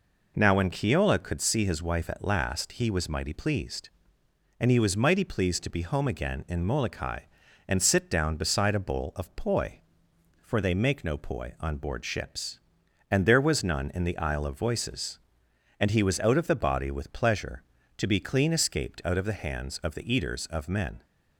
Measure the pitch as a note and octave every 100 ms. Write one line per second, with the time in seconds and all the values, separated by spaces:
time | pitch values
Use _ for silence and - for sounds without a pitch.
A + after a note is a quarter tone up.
0 | _ _ _ - G#2 G2 F#2+ - G2+ D#3
1 | G3+ F#2+ - D#2 - A#2 G2 D#2 E2+ E2+
2 | E2 - - G2+ A#1+ - - - A#2+ F#2
3 | - D2 C#2+ - D#3 C3+ B1+ - - _
4 | _ _ _ _ _ _ A#2+ A#2+ G#2+ G2
5 | C3+ F#3+ F3+ - F#2 F2 - E2+ E2+ C#3
6 | C#3 F2 C#2 C2+ - F2 F2+ D3 A#2+ -
7 | C2 A#1 - _ _ _ - F#2+ - F#3
8 | - F2 D#2 D#2 - - G2+ G2+ F#2 C2+
9 | C2 - F2+ - G#3 F3+ A#1 - _ _
10 | _ _ _ _ _ A2+ F#2 F2+ B2+ C#3
11 | F2 C#2+ - A#1+ B1 - D#2+ D2 D2 B1
12 | - - - - - - _ _ _ _
13 | _ G2+ F#2+ B2+ D3 D3+ F#2+ C#2+ C#2 F2+
14 | F2 F2+ D#2 D2 D2 D2+ A2+ A#2 - -
15 | - - _ _ _ _ _ _ G#2 A2
16 | G2 F#2 A2 C#3+ E3 C#3+ C#2 C2+ C#2 C#2
17 | C#2 - A#2 G#2 - C2 _ _ _ -
18 | G2 G2 - C3+ D3+ E3 - D2+ B1 -
19 | - F2+ G#2+ G2 D#2 C2 C2+ - E2 -
20 | - B2 C2+ B1+ - D#2+ - G2+ D2 G#1+
21 | _ _ _